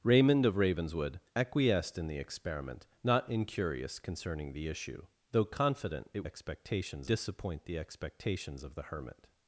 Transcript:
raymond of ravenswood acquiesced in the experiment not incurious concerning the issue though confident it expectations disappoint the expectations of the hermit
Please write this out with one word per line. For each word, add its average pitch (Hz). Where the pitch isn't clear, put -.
raymond 131
of 95
ravenswood 82
acquiesced 120
in 82
the 76
experiment 69
not 123
incurious 90
concerning 78
the 76
issue -
though 110
confident 104
it 98
expectations 80
disappoint 101
the 85
expectations 78
of 71
the -
hermit -